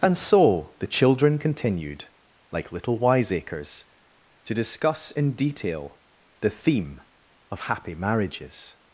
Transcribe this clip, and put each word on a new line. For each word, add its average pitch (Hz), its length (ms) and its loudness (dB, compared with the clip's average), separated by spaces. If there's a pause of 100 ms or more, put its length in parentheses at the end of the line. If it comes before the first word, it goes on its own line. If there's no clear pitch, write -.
And 185 160 4
so 113 600 4
the 95 80 -6
children 135 500 4
continued, 92 680 -4 (460)
like 82 200 -6
little 113 260 -4
wiseacres, 104 880 0 (600)
to - 80 -6
discuss 117 580 -2
in 143 220 0
detail 87 680 -4 (420)
the 107 80 2
theme 85 520 -2 (500)
of 98 100 -8
"happy - 360 -6
marriages." 95 800 -4 (160)